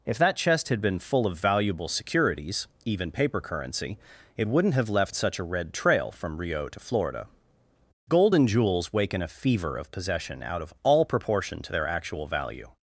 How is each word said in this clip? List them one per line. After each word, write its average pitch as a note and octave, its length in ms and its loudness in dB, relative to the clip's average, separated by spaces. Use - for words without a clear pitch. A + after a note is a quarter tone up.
If A#2 120 -2
that E3+ 180 2
chest E3 340 0
had A2+ 120 0
been F#2+ 180 2
full B2 280 0
of F2 100 -2
valuable G2 500 2
securities, F2+ 800 -2
even F#2 260 -2
paper C3+ 280 -2
currency, C#2+ 580 -6
it A2 120 -2
wouldn't E3 260 2
have B2 160 0
left G2+ 260 0
such G2 220 -2
a F#2+ 60 -6
red E2+ 300 -4
trail A2+ 380 2
from D#2 260 -8
Rio D#2 320 -4
to - 100 -14
Florida. C#2+ 480 -2
Gold F#3 260 6
and C#3 140 6
jewels G2 440 2
waken G2+ 300 0
a D#2 60 -4
fever F2 480 0
of C#2+ 160 -10
possession E2+ 500 -6
out E2 200 -6
of - 200 -12
all D3+ 220 6
proportion G2+ 580 0
to - 100 -10
their D#2+ 140 0
actual E2 400 -4
value. B1+ 420 -6